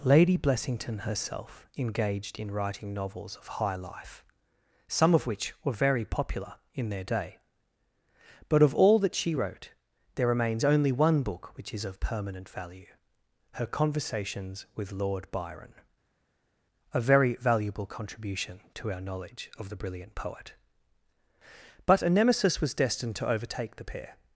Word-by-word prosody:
Lady 160 Hz, +7 st, +8 dB
Blessington 125 Hz, -7 st, -1 dB
herself 110 Hz, -1 st, -5 dB
engaged 105 Hz, -5 st, -2 dB
in 110 Hz, -, -6 dB
writing 100 Hz, 0 st, -4 dB
novels 95 Hz, -1 st, -7 dB
of -, -, -20 dB
"high 100 Hz, -3 st, -2 dB
life," 90 Hz, -1 st, -12 dB, 0.6 s
some 160 Hz, +2 st, +5 dB
of 160 Hz, -, +4 dB
which 105 Hz, -4 st, -3 dB
were 135 Hz, -2 st, +1 dB
very 135 Hz, -4 st, +3 dB
popular -, -, -5 dB, 0.2 s
in 120 Hz, -4 st, -4 dB
their 100 Hz, -2 st, -5 dB
day. -, -, -3 dB, 1.1 s
But 150 Hz, -1 st, +7 dB
of 145 Hz, -2 st, +7 dB
all 205 Hz, +7 st, +8 dB
that 195 Hz, -4 st, +1 dB
she 165 Hz, -2 st, 0 dB
wrote 135 Hz, -, -4 dB, 0.4 s
there 120 Hz, -, +2 dB
remains 115 Hz, -2 st, +1 dB
only 145 Hz, -1 st, +5 dB
one 150 Hz, +1 st, +4 dB
book 85 Hz, -, -8 dB
which -, -, -10 dB
is 105 Hz, 0 st, -4 dB
of 95 Hz, 0 st, -8 dB
permanent 100 Hz, -4 st, -5 dB
value 95 Hz, 0 st, -11 dB, 0.7 s
her -, -, -4 dB
Conversations 105 Hz, -10 st, -3 dB
with 100 Hz, -2 st, -6 dB
Lord 95 Hz, -1 st, -3 dB
Byron, 85 Hz, -3 st, -8 dB, 1.2 s
a -, -, +1 dB
very 130 Hz, 0 st, +6 dB
valuable 105 Hz, -4 st, 0 dB
contribution 100 Hz, -3 st, -7 dB
to 110 Hz, -4 st, -5 dB
our 90 Hz, -, -7 dB
knowledge 95 Hz, +4 st, -9 dB
of 100 Hz, -3 st, -10 dB
the 105 Hz, -, -9 dB
brilliant 95 Hz, 0 st, -9 dB
poet. -, -, -9 dB, 1.3 s
But 185 Hz, +1 st, +7 dB
a 175 Hz, -, +3 dB
nemesis 205 Hz, -, +5 dB
was 145 Hz, -3 st, 0 dB
destined 120 Hz, -5 st, 0 dB
to -, -, -2 dB
overtake 115 Hz, 0 st, -3 dB
the -, -, -14 dB
pair. -, -, -11 dB
110 Hz, 150 wpm, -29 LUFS, 100-140 Hz, 1.3 s, Lady